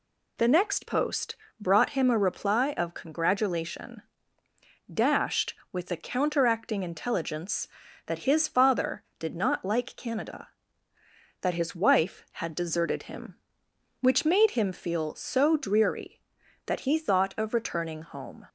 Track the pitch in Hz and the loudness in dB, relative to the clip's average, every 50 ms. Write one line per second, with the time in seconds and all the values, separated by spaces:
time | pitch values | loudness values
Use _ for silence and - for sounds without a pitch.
0 | _ _ _ _ _ _ _ - 233 240 254 339 427 - - - - - - 175 | _ _ _ _ _ _ _ 0 2 4 4 4 4 0 -4 -8 -6 -2 0 0
1 | - - - - - - - _ - - _ _ 202 180 196 214 247 - - 269 | 0 0 -4 -6 -8 -10 -14 _ -20 -20 _ _ 0 4 4 4 4 2 0 2
2 | 262 254 240 214 202 185 - - - 196 208 233 262 294 - - 175 170 - - | 2 4 4 4 2 0 0 0 -2 0 2 2 0 0 0 -2 -4 -4 -4 -12
3 | - 170 - 170 165 170 202 196 220 190 175 170 165 - - - - - - - | -12 -10 -6 0 2 2 2 2 0 0 0 -2 -4 -4 -8 -10 -10 -12 -12 -16
4 | _ _ _ _ _ _ _ _ _ _ _ _ _ _ _ _ _ - 165 180 | _ _ _ _ _ _ _ _ _ _ _ _ _ _ _ _ _ -6 -2 0
5 | 226 285 294 185 127 - - - - - - _ - _ - 180 175 - 175 - | 2 2 2 2 0 0 -2 -4 -4 -4 -8 _ -20 _ -6 -6 -4 -4 -6 -6
6 | - - - 247 285 302 - 302 254 240 226 226 - - 214 202 185 170 165 - | -6 -6 -2 0 0 2 4 4 4 4 2 0 -2 -4 -4 -2 -2 -4 -6 -6
7 | - 247 240 180 156 - 156 156 170 208 - - - - - - - - - - | -2 -2 0 0 -2 -2 -4 -6 -4 -6 -6 -8 -8 -12 -16 -20 -20 -20 -20 -20
8 | _ - 165 160 - 262 294 320 - - _ 254 262 269 254 190 127 - - - | _ -6 -6 -2 2 2 2 2 0 0 _ 4 4 4 4 2 -2 -4 -6 -10
9 | _ _ _ _ - 156 - 165 185 247 294 - - 185 214 247 247 - - - | _ _ _ _ -6 -6 -4 -2 0 0 -2 -2 -2 -2 -2 -2 -2 -4 -16 -10
10 | - 240 208 190 165 - - - - - _ _ _ _ _ _ _ _ _ _ | -8 -6 -6 -6 -6 -8 -10 -14 -16 -18 _ _ _ _ _ _ _ _ _ _
11 | _ _ _ - - _ _ _ - 185 170 170 170 170 - 160 180 247 277 185 | _ _ _ -20 -20 _ _ _ -2 -2 0 0 -2 -2 -2 2 4 4 6 4
12 | 143 123 - - - _ _ - 175 165 156 - 175 170 - 175 170 - 151 147 | 4 0 -6 -18 -20 _ _ -6 -6 -4 -2 -4 -4 -2 0 -2 0 0 -2 -4
13 | - - - - - - 170 _ _ _ _ _ _ _ _ _ _ _ _ _ | -4 -10 -10 -10 -10 -12 -14 _ _ _ _ _ _ _ _ _ _ _ _ _
14 | - 254 262 - - 302 349 403 440 415 - 233 208 190 180 - - 170 170 165 | 2 4 4 4 2 2 4 6 4 4 4 2 0 0 -2 -4 -4 -2 -2 -2
15 | 156 156 - - - - - 254 277 311 330 294 - 196 202 214 220 185 156 - | -2 -4 -6 -8 -12 -2 2 2 4 4 4 2 2 2 4 4 4 4 0 -4
16 | - - - _ _ _ _ _ _ _ _ _ _ - 170 - - 262 302 311 | -8 -12 -16 _ _ _ _ _ _ _ _ _ _ -4 -4 -2 2 0 0 2
17 | - - 196 185 190 196 - - 220 220 - 226 220 - - 170 165 165 156 156 | 2 2 4 4 2 0 0 -4 -4 0 0 -2 -2 -2 -6 -4 -4 -4 -8 -10
18 | 160 - - 139 131 104 80 - - - | -10 -10 -10 -10 -10 -10 -12 -16 -18 -20